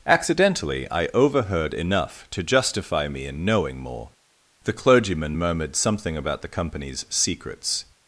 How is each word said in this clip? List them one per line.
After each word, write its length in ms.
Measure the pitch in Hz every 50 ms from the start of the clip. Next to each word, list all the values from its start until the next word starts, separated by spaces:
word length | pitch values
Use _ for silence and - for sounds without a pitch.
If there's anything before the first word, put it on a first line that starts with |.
| _
Accidentally 840 | - 135 - - - 165 175 190 202 175 - - 73 67 65 64 -
I 200 | - 85 85 - -
overheard 640 | 113 135 147 127 139 113 92 98 82 78 76 -
enough 520 | - 85 87 98 95 71 - - - - _
to 100 | - 101
justify 640 | 85 - 127 131 123 - - 107 87 - 87 78 73
me 200 | 73 69 67 67
in 180 | 69 67 76 87
knowing 340 | 101 110 104 80 67 65 65
more." 300 | 64 62 62 58 57 - _ _ _ _ _ _ _ _ _ _ _
The 100 | - 107
clergyman 640 | - - 156 - - 110 98 87 78 78 76 76
murmured 400 | 80 87 87 85 82 78 71 71
something 400 | - - 117 107 104 - 87 80
about 260 | 78 69 76 69 -
the 60 | -
Company's 580 | - - - 87 80 - 73 69 67 65 - - -
secrets. 760 | - - - 98 87 - - - - - - - - - - - _ _ _